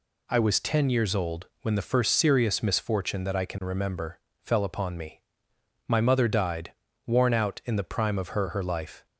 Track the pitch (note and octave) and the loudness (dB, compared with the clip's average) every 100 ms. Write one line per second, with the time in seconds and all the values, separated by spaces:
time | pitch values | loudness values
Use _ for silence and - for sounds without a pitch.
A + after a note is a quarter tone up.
0 | _ _ _ A#2+ A2 - - D3+ C#3 A#2+ | _ _ _ 2 2 0 0 0 2 2
1 | G#2 G2 E2+ E2 - _ A2+ G#2 - B2+ | 2 0 -2 -4 -10 _ -2 0 2 0
2 | A#2 - D#3 C3+ A2+ - G#2+ - - G#2+ | 2 2 4 4 2 0 0 -2 -2 -2
3 | - F#2+ F#2 F#2+ F#2 F#2+ F#2 F#2+ G2 F2+ | -2 -4 -2 -2 -4 -4 -4 -2 -2 -4
4 | E2 - _ _ - A2+ G2 - F#2 E2+ | -6 -10 _ _ -2 0 0 -4 -6 -6
5 | D#2 - _ _ _ _ _ _ - A2+ | -10 -12 _ _ _ _ _ _ -2 2
6 | A#2 C3 A#2 A2 F2+ E2+ E2 _ _ _ | 4 2 2 2 0 -4 -8 _ _ _
7 | - A#2+ B2+ A#2 G#2+ - - G#2+ F#2+ - | 0 2 4 2 0 -4 -2 -2 -2 -2
8 | G#2+ G2+ F2+ G#2+ G2 G2+ F2+ E2+ D#2+ - | 0 0 -2 -2 -2 -2 -2 -4 -6 -14
9 | _ | _